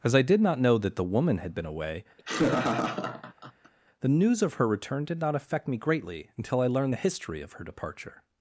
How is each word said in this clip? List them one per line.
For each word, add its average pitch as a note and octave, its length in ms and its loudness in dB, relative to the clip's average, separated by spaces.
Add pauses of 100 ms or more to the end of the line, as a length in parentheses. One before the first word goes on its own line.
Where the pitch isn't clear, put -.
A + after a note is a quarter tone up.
As B2 120 4
I C3+ 80 8
did F#3+ 180 4
not F3 180 2
know B2 200 6
that G2 160 -2
the F#2+ 80 0
woman A2 360 2
had E2+ 140 -8
been E2 120 -6
away, D#2 380 -6 (2000)
the C3+ 100 0
news G#3+ 340 4
of F3 120 0
her A#2+ 140 2
return C3+ 360 -2
did E3 140 -6
not D3+ 160 0
affect - 320 -4
me B2+ 100 -2
greatly A2 600 -4
until B2+ 240 -2
I B2+ 80 2
learned C3 240 0
the B2 60 0
history - 440 -4
of D2 140 -14
her - 100 -16
departure. - 580 -12 (200)